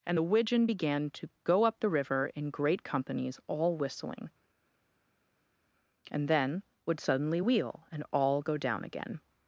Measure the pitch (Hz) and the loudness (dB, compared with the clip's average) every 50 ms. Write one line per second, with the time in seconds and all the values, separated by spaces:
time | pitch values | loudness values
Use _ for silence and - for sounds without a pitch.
0 | _ - 180 165 165 170 202 226 233 214 240 240 233 226 220 180 165 147 143 147 | _ 0 0 0 2 4 2 2 4 4 2 2 4 2 2 0 0 0 2 0
1 | 151 147 - - - - _ _ _ - 175 196 226 226 - _ - 208 165 147 | 0 -4 -6 -10 -14 -14 _ _ _ 4 4 6 4 2 2 _ -2 0 0 0
2 | 135 - 135 131 135 127 - 147 147 147 - - 143 147 180 - _ - - 135 | 0 0 0 0 0 -2 -4 -6 -6 -6 -2 0 2 2 2 0 _ -2 -2 -2
3 | 131 - 135 135 127 127 131 - _ - 170 151 160 175 170 151 143 139 - - | -2 -2 -4 -4 -4 -4 -6 -8 _ -6 -2 0 0 0 0 0 -4 -4 -4 -8
4 | - 156 - - - 160 _ _ _ _ _ _ _ _ _ _ _ _ _ _ | -8 -8 -8 -10 -12 -14 _ _ _ _ _ _ _ _ _ _ _ _ _ _
5 | _ _ _ _ _ _ _ _ _ _ _ _ _ _ _ _ _ _ _ _ | _ _ _ _ _ _ _ _ _ _ _ _ _ _ _ _ _ _ _ _
6 | _ - - 147 147 143 160 147 135 131 156 190 - _ _ _ _ - 165 151 | _ -6 -4 -2 2 2 2 2 2 0 -2 -4 -6 _ _ _ _ -4 -2 0
7 | - - 135 131 147 151 165 175 185 226 262 202 135 113 - - - _ 160 147 | 2 0 2 2 2 0 0 0 2 2 2 2 0 -2 -8 -12 -14 _ -10 -10
8 | 147 - - 143 135 135 139 143 147 - 151 147 135 123 110 - - - - 73 | -6 -2 0 2 2 2 2 0 0 -2 -2 -2 0 -2 -2 -2 -4 -8 -8 -8
9 | - - - 151 _ _ _ _ _ | -8 -8 -10 -10 _ _ _ _ _